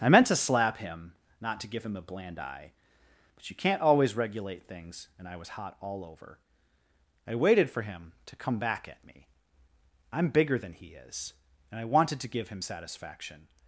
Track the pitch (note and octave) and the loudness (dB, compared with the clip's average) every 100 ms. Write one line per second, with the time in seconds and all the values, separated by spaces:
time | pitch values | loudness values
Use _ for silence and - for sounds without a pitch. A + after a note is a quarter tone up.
0 | A#2 G3+ B3+ F3 - B2 A2+ - G2 E2 | 10 8 8 2 4 4 2 0 -10 -10
1 | E2+ - _ _ A2 G#2+ G#2+ A2+ A2 G2 | -14 -20 _ _ -8 -8 -8 -8 -6 -8
2 | E2+ F#2 F2+ E2 C#2 C2+ D2 _ _ _ | -8 -12 -10 -10 -10 -12 -18 _ _ _
3 | _ _ _ _ - - F#3 G3 D#3+ C#3+ | _ _ _ _ -16 -2 0 4 6 8
4 | C3+ G#2+ A2 A2 G2 F2+ - F2+ E2+ - | 6 2 -2 -4 -8 -10 -12 -14 -14 -16
5 | - - F2+ F2 E2+ - G2 - G2 G2 | -18 -16 -12 -12 -12 -12 -12 -10 -10 -10
6 | E2+ D#2+ - - _ _ _ _ _ _ | -10 -16 -20 -20 _ _ _ _ _ _
7 | _ _ - A#2 E3+ G#3+ D3+ - G#2+ F2 | _ _ -6 2 6 6 4 -2 -8 -12
8 | E2 _ - - - A2+ A#2 G2+ - B1+ | -16 _ -20 -8 -4 -2 -2 -4 -8 -18
9 | C#2 B1+ _ _ _ _ _ _ _ _ | -20 -20 _ _ _ _ _ _ _ _
10 | _ C3+ E3+ D3 D#3 B2 F2+ E2 E2 D2+ | _ 0 4 4 4 0 -2 -16 -18 -20
11 | B1 - - _ _ _ _ A2+ A2+ C#3+ | -14 -12 -12 _ _ _ _ -10 2 4
12 | D#3+ C#3 A#2+ A#2+ A2 G2 - F2+ E2 - | 4 0 -4 -6 -6 -10 -8 -10 -10 -12
13 | D#2 - - D#2 D2+ _ | -14 -14 -16 -16 -20 _